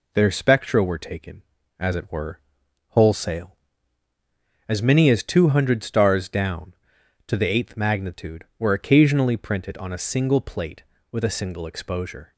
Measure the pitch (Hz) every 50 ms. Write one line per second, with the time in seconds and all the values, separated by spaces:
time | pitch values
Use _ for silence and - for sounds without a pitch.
0 | _ _ _ 107 107 101 - - - - 135 135 - - - 113 98 90 87 80
1 | - - 87 80 _ - 87 95 _ _ _ _ _ _ _ _ 92 92 90 87
2 | - - - 78 76 76 - _ _ _ _ _ _ _ _ _ _ _ _ 113
3 | 110 107 101 - - 92 82 85 85 - _ _ _ _ _ _ _ _ _ _
4 | _ _ _ _ _ _ _ _ _ _ _ _ _ - 110 101 107 127 143 160
5 | 160 139 120 104 - - - 180 180 156 135 143 139 127 123 110 - - - 113
6 | 104 98 95 95 92 - - 101 98 95 90 85 92 92 _ _ _ _ _ _
7 | _ _ _ _ _ - 120 101 98 87 101 120 117 _ - 110 104 107 107 98
8 | 95 92 85 - - 80 82 82 - _ _ _ 113 107 98 98 - - 139 147
9 | 156 143 143 143 131 123 120 110 - - 107 95 - - - - 92 92 90 87
10 | - - - 131 131 131 139 135 - - - 104 87 80 - - _ _ _ _
11 | _ _ - 117 110 107 - - 104 92 87 87 82 80 - - - - 90 90
12 | 90 90 - 73 76 _ _